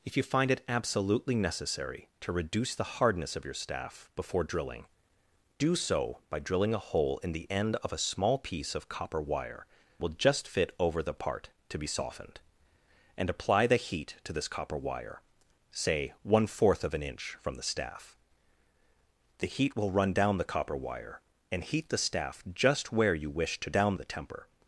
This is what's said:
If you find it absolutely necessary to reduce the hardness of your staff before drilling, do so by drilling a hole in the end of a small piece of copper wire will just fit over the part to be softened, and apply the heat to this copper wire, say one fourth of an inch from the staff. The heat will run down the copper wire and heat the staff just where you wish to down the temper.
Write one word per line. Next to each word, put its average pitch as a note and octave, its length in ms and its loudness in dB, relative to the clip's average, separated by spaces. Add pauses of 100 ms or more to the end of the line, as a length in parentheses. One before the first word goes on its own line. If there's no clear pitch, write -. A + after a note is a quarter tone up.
If - 140 -2
you C3+ 60 2
find C3 260 2
it B2+ 180 2
absolutely A#2+ 680 2
necessary D#2+ 720 -2 (120)
to - 100 -4
reduce F2 420 0
the - 240 -4
hardness F#2 380 4
of - 100 -6
your C#2 80 -8
staff - 640 -8
before - 280 0
drilling, C#2+ 420 -4 (760)
do E3 160 4
so C#2 420 0 (140)
by D#2 80 -4
drilling F#2 340 2
a G#2 60 -2
hole C#2+ 420 2
in F2 120 -4
the D#2+ 180 -8
end G#2+ 320 0
of - 100 -4
a D#2 60 -6
small A2+ 400 2
piece - 340 -8
of - 160 -6
copper E2 320 -4
wire D2 460 -6 (340)
will - 80 0
just - 400 2
fit - 320 0
over E2 200 2
the D2+ 120 -4
part - 380 -6 (180)
to - 100 -6
be D2 80 -4
softened, - 540 -8 (760)
and F2+ 140 0
apply G#2+ 360 6
the B2 100 6
heat - 480 -4
to - 80 -8
this D2+ 160 -4
copper D2+ 280 -4
wire, B1+ 440 -6 (500)
say D2 420 0 (100)
one G#2+ 240 6
fourth - 360 4
of D2 100 -2
an D2+ 100 -2
inch C2 380 -8
from C2 140 -4
the - 80 -10
staff. - 540 -8 (1200)
The F2+ 80 -2
heat - 300 -2
will G#2 160 0
run G2 200 4
down G2+ 260 4
the E2 60 0
copper D#2 300 -2
wire B1 460 -8 (320)
and F2 100 -2
heat D#3 260 -4
the A2+ 80 0
staff - 460 -2 (100)
just - 380 2
where A2 240 6
you D2+ 160 -2
wish D#2+ 300 -2
to - 100 -6
down G2+ 260 4
the - 100 -6
temper. - 440 -10 (180)